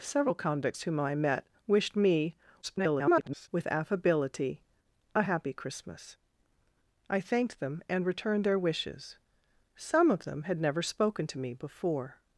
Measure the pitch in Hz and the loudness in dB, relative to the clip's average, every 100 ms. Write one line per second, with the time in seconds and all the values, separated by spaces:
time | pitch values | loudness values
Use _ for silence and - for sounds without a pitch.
0 | - 285 285 180 165 147 131 - - 151 | 0 0 0 0 -2 0 -2 -2 -4 -2
1 | 143 143 147 131 _ _ - 202 - 208 | 0 0 2 0 _ _ 2 2 2 2
2 | 196 160 156 - - _ - - 175 143 | 4 4 0 -6 -20 _ -10 -2 0 2
3 | 143 339 - 139 - 175 - 156 160 196 | 4 4 2 -10 -4 -4 -2 -4 -2 0
4 | 175 156 135 - 135 147 _ _ _ _ | 2 2 0 -2 -4 -4 _ _ _ _
5 | _ 220 202 170 139 - 131 - - 82 | _ -2 0 0 -4 -8 -10 -10 -14 -16
6 | - - _ _ _ _ _ _ _ _ | -18 -20 _ _ _ _ _ _ _ _
7 | _ 196 185 240 247 - 135 160 - 185 | _ -4 0 -2 -2 -4 -8 -8 -4 -2
8 | 180 185 220 208 202 196 175 160 - - | -2 -2 -2 0 2 2 0 -2 -6 -10
9 | - - _ _ _ _ _ - - 320 | -16 -20 _ _ _ _ _ -18 0 4
10 | 339 185 - 143 160 175 156 151 170 - | 6 4 -2 -8 -4 0 0 0 -4 0
11 | 214 208 156 131 127 120 147 - 180 147 | 0 0 -6 -4 -8 -8 -14 -4 -2 0
12 | 127 - _ | -4 -14 _